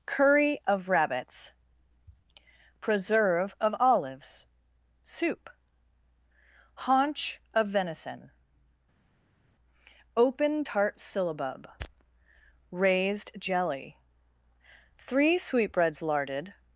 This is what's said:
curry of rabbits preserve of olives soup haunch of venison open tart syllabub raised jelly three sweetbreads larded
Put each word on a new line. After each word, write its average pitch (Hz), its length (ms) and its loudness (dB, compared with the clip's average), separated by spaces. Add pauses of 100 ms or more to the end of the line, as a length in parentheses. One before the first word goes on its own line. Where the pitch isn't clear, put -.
curry 294 580 2
of 190 240 -2
rabbits 151 600 0 (1300)
preserve 202 800 2
of 214 200 0
olives 170 680 0 (560)
soup - 440 -4 (1300)
haunch 269 640 0 (140)
of 220 140 2
venison 156 640 -4 (1800)
open 285 500 2
tart 208 360 -2
syllabub 156 720 -4 (1040)
raised 190 680 0
jelly 175 640 -4 (960)
three 302 400 2
sweetbreads 185 640 0
larded 147 500 -4 (240)